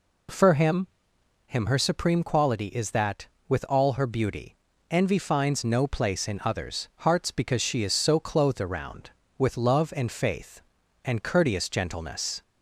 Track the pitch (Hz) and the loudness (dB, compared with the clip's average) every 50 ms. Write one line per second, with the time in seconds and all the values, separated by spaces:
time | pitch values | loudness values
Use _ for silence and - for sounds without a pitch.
0 | _ _ _ _ _ - - - 196 190 160 135 160 156 165 180 190 _ _ _ | _ _ _ _ _ -14 2 6 6 6 6 6 4 2 2 0 -4 _ _ _
1 | _ _ _ _ _ _ _ _ _ _ - 127 104 101 135 135 - - 170 - | _ _ _ _ _ _ _ _ _ _ -4 -2 0 2 0 0 2 0 -2 0
2 | - 175 170 175 165 - - 156 147 139 117 101 107 95 - 120 110 - - 117 | 0 2 2 2 0 2 2 2 4 2 2 -2 -4 -6 -4 -6 -6 -2 0 0
3 | 107 104 98 - - _ _ _ _ _ 135 123 - - 139 135 135 139 120 139 | 0 0 -2 -6 -14 _ _ _ _ _ -2 -2 0 0 2 2 2 2 2 0
4 | 135 120 110 113 110 101 - 73 - - _ _ _ _ _ _ _ _ 165 175 | -4 -2 -2 -2 -2 -2 -2 -6 -12 -14 _ _ _ _ _ _ _ _ 0 0
5 | 196 180 202 190 - - 160 143 139 143 143 - - 113 117 120 139 143 - - | 2 2 2 0 0 0 0 0 2 0 -2 -2 0 0 2 2 0 0 0 -2
6 | 127 104 95 - - - 101 95 - 113 110 95 80 - - - - - _ _ | 0 0 0 -2 -4 -6 -6 -4 -4 -4 -4 -4 -6 -8 -8 -10 -10 -10 _ _
7 | - 160 170 175 - - - - 123 - 131 113 - - - 127 104 95 - - | 0 2 2 2 -2 -4 -4 -4 -2 0 0 0 0 -2 -2 -2 -2 0 -2 0
8 | - - 151 160 _ - - 160 143 139 127 - 101 87 92 80 71 64 - - | 2 2 2 2 _ 0 2 2 2 2 2 -2 -4 -4 -4 -6 -6 -10 -14 -16
9 | - - _ _ _ _ _ - 131 120 - 123 117 120 131 147 160 151 - 147 | -18 -20 _ _ _ _ _ 0 0 0 0 0 2 2 4 2 2 -2 -2 -4
10 | 123 113 - - - 113 80 - - - - - _ _ _ _ _ _ _ _ | -4 -4 -2 -2 -2 -2 -2 -4 -10 -16 -20 -20 _ _ _ _ _ _ _ _
11 | _ - 120 110 - - - 180 170 135 98 87 - - - 110 92 90 - 85 | _ -4 -4 -4 -4 0 2 2 4 4 2 0 -4 -2 -2 -2 -2 -2 -4 -8
12 | 80 78 - - - - - - _ _ _ _ | -8 -10 -8 -8 -8 -8 -8 -10 _ _ _ _